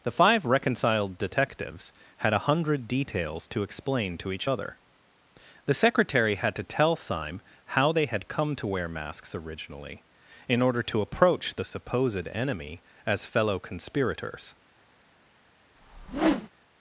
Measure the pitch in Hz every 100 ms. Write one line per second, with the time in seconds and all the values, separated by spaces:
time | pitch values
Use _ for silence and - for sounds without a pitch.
0 | 120 - 185 226 143 135 135 120 120 110
1 | 101 90 98 - 135 - - 78 - _
2 | - _ 110 104 - 160 151 143 110 127
3 | 139 98 80 82 - 113 101 - - 131
4 | 98 85 98 95 - 120 95 - _ _
5 | _ _ _ - - - - 143 226 233
6 | 208 131 110 101 113 101 98 - 156 165
7 | - 82 76 87 - - - 131 147 160
8 | 147 104 - - 151 143 107 95 85 82
9 | 73 - - 92 80 76 - 73 71 73
10 | _ _ - - - 120 127 120 - 113
11 | 101 - 180 131 - - 95 95 - 123
12 | 131 98 80 101 135 95 73 82 _ -
13 | - 101 - 117 107 92 - 90 - 147
14 | 120 82 - - - - _ _ _ _
15 | _ _ _ _ _ _ _ _ - -
16 | - 269 320 254 - _ _ _